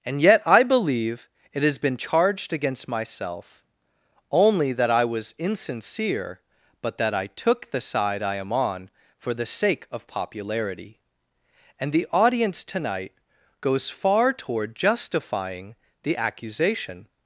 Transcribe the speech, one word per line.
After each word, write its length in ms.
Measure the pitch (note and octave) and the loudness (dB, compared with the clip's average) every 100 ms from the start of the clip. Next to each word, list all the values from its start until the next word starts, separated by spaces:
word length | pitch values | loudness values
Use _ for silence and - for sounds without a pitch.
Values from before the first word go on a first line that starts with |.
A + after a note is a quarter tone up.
And 160 | B2 C#3+ | -6 4
yet 200 | E3 G#3+ | 6 6
I 180 | D#3+ G3+ | 8 6
believe 640 | B3+ B3+ F3 B2 A2+ A#2+ - _ _ | 6 2 2 0 0 -4 -14 _ _
it 100 | C#3+ | 0
has 140 | D3 C3+ | 0 2
been 200 | C#3 B2 | -2 -2
charged 560 | - E3 F#3 G3 - | 0 2 2 0 -6
against 340 | D#3 C#3 C3 - | -2 -2 -4 -4
myself, 760 | A#2 A2+ - F#2 F2 - - _ _ _ _ _ _ _ | -6 -4 -6 -6 -8 -14 -20 _ _ _ _ _ _ _
only 420 | D3+ G#3 G3+ C#3 | 4 4 4 0
that 160 | B2 A#2+ | 0 2
I 160 | A#2 | 4
was 300 | A#2+ A2+ G#2+ - | 2 -2 -6 -6
insincere, 1000 | E3+ G#3+ - A#2+ - - A3 A#2+ F2+ F2+ _ _ _ _ | -4 -4 -4 -4 -4 -2 -2 -4 -6 -12 _ _ _ _
but 160 | A#2 - | -8 -2
that 160 | A2 | -2
I 140 | G2+ G2+ | 0 -4
took 440 | - A#3 A#3 - | -2 0 0 -2
the 100 | C3 | -4
side 420 | - A#2 G#2 G2+ | -2 0 0 -2
I 120 | G2+ | -4
am 160 | G2 G2 | -4 -4
on 380 | A#2+ A#2+ F#2 F#2+ _ _ _ | -2 -2 -4 -12 _ _ _
for 160 | - | -6
the 120 | A#2 | -4
sake 400 | A#2 - G#3 D#3+ - | -2 0 0 -2 -6
of 160 | A#2+ - | -12 -8
popularity; 920 | G#2 F2+ G#2+ G2+ A2+ G#2 F#2 F#2+ A2 _ _ _ _ _ _ _ _ | -8 -6 -8 -6 -4 -4 -8 -14 _ _ _ _ _ _ _ _ _
and 120 | C#3+ | 0
the 160 | D#3 - | 0 0
audience 520 | F3 A#3 B3 A3 F3 | 2 4 4 0 -2
tonight 500 | - F#3 C3+ F#2+ F#2+ _ _ _ _ _ | -4 -4 -4 -6 -8 _ _ _ _ _
goes 300 | C#3 C3+ - | 0 0 -2
far 440 | - F#3+ G#3 B3 | -2 2 4 2
toward 420 | B3+ - A#2 G#2+ | 0 -4 -4 -4
justifying 1000 | A#2 F#3+ A#3 - E3 - G#2 F#2+ F2+ G2 - _ _ | 0 0 0 -2 -2 -2 -6 -4 -8 -12 -20 _ _
the 140 | C#3+ D#3+ | -6 -2
accusation. 880 | A2+ - A2 G#2+ F3 A3+ - F2+ G#2 _ | -4 -4 -10 -2 -2 -2 -8 -12 -18 _